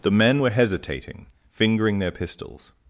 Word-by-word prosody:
The - - 0
men 115 +7 +4
were 130 -3 +2
hesitating, 110 -6 -2 0.3
fingering 110 -1 +1
their 90 -3 -2
pistols. 85 0 -11
110 Hz, 145 wpm, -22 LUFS, 90-115 Hz, 0.3 s, men